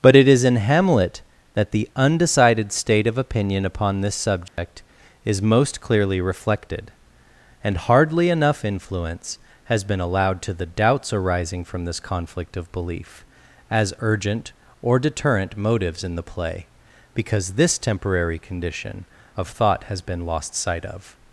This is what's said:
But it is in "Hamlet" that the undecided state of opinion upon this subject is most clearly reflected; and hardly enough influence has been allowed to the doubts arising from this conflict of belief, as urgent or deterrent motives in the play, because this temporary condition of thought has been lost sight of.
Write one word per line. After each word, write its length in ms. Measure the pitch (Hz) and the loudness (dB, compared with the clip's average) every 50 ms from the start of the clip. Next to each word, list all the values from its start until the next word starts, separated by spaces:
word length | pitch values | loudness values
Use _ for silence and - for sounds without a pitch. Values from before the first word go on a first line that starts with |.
But 140 | - 131 127 | 10 10 10
it 120 | 139 131 | 10 10
is 160 | 135 139 127 123 | 8 6 6 6
in 120 | 123 123 | 4 2
"Hamlet" 640 | 117 98 117 143 170 196 190 160 110 90 85 - - - _ _ _ _ _ _ | 2 2 2 2 4 4 4 4 4 2 0 -2 -12 -20 _ _ _ _ _ _
that 180 | 107 104 - | -2 -2 0
the 160 | - 107 107 - _ | 0 -2 -2 -2 _
undecided 760 | - 131 143 160 165 175 165 - 143 123 120 113 110 107 101 | 2 2 2 4 2 2 2 4 6 6 6 6 2 -2 -4
state 340 | - - - - 110 107 107 | -6 -6 0 2 2 2 2
of 140 | 117 113 131 | 0 -2 -2
opinion 460 | 131 _ - 113 101 98 98 98 98 | -6 _ -2 -2 0 0 0 0 -2
upon 360 | 95 - - 107 101 98 98 | -2 -2 -2 -2 -2 0 -2
this 140 | 98 101 - | -2 -4 -4
subject 640 | - - 110 98 87 87 - _ - 90 - _ - - _ _ _ - - _ _ _ | -2 -2 -2 -2 -2 -4 -10 _ -10 -10 -10 _ -20 -20 _ _ _ -20 -20 _ _ _
is 180 | 113 104 95 101 | -4 -2 0 2
most 360 | 110 110 120 143 - - - | 4 4 4 4 2 -2 -12
clearly 400 | - - 120 104 101 98 95 92 | -2 0 2 2 2 2 0 0
reflected; 680 | 90 92 90 - - 110 104 - - _ - - - - _ _ _ _ _ _ _ _ _ _ _ _ - _ - | -2 -2 -4 -4 -2 -2 -2 -2 -4 _ -10 -10 -10 -16 _ _ _ _ _ _ _ _ _ _ _ _ -20 _ -4
and 140 | 107 98 | -4 -4
hardly 540 | 87 - - 120 131 160 156 160 170 175 175 | -4 0 4 4 4 4 2 2 0 0 0
enough 340 | 175 160 147 147 143 - - | 2 2 2 0 0 0 -4
influence 720 | 104 101 92 - - 95 90 85 82 85 - - - - _ _ _ _ _ _ | -6 -6 -6 -8 -8 -6 -6 -4 -6 -8 -8 -12 -14 -16 _ _ _ _ _ _
has 180 | - 120 107 95 | -2 -2 -2 0
been 180 | 101 101 92 | -2 -2 -2
allowed 400 | 90 87 92 95 95 95 95 87 | -2 -2 0 2 2 0 0 -4
to 140 | - - 92 | -6 -8 -8
the 100 | 85 90 | -8 -8
doubts 480 | 82 82 - 107 113 135 139 - - 110 | -8 -2 0 2 2 2 0 -2 -4 -4
arising 520 | 101 92 92 87 90 87 82 - 90 85 | -2 0 0 0 -2 -2 -4 -6 -8 -10
from 200 | - - 90 87 | -8 -8 -8 -6
this 140 | 85 82 - | -6 -8 -8
conflict 580 | - - 98 87 85 - - 90 85 - - | -8 -6 -6 -6 -6 -6 -8 -10 -10 -8 -10
of 140 | 95 82 - | -12 -10 -8
belief, 520 | - 92 87 87 85 87 - - - - - _ _ _ _ _ _ - _ _ | -8 -8 -6 -6 -8 -10 -10 -16 -20 -20 -20 _ _ _ _ _ _ -20 _ _
as 240 | 113 110 107 98 - - | 0 0 0 -2 -4 -4
urgent 540 | 113 110 107 104 98 101 104 113 - - - _ _ _ _ _ | -2 0 0 0 0 -2 -4 -4 -6 -12 -20 _ _ _ _ _
or 160 | - 120 123 | 0 0 2
deterrent 580 | 127 131 151 - - - 147 120 98 95 90 - | 2 2 -2 -4 -2 0 0 0 0 -2 -4 -6
motives 480 | 104 101 110 117 110 98 85 82 - - | -4 0 0 0 0 0 -4 -4 -6 -8
in 120 | 90 87 | -6 -6
the 80 | 87 82 | -6 -8
play, 420 | - - 90 85 80 85 90 - _ _ _ _ _ _ - _ _ _ | -8 -8 -6 -6 -6 -6 -10 -14 _ _ _ _ _ _ -20 _ _ _
because 380 | - 110 - 110 104 90 92 | -8 -4 -2 -2 -2 -2 -4
this 260 | 92 110 165 175 - | 0 2 2 2 2
temporary 640 | - - 117 104 92 - 101 95 87 85 85 82 82 | -2 -2 -4 -4 -2 -2 -2 0 0 0 -2 -4 -6
condition 680 | - - 92 90 87 85 80 - - - - 98 92 _ _ _ - _ _ | -8 -10 -8 -6 -6 -8 -8 -8 -12 -12 -12 -12 -16 _ _ _ -20 _ _
of 140 | - 92 - | -8 -8 -8
thought 340 | - - 113 104 92 - - - | -2 0 2 2 2 0 -4 -10
has 120 | 104 90 | -10 -10
been 240 | - - 90 85 85 | -8 -8 -8 -6 -6
lost 300 | 85 82 78 - - - | -4 -6 -6 -6 -8 -10
sight 300 | - - 98 85 85 85 | -6 -4 -4 -6 -6 -8
of. 320 | - - 95 - - - _ _ _ | -12 -14 -16 -18 -20 -20 _ _ _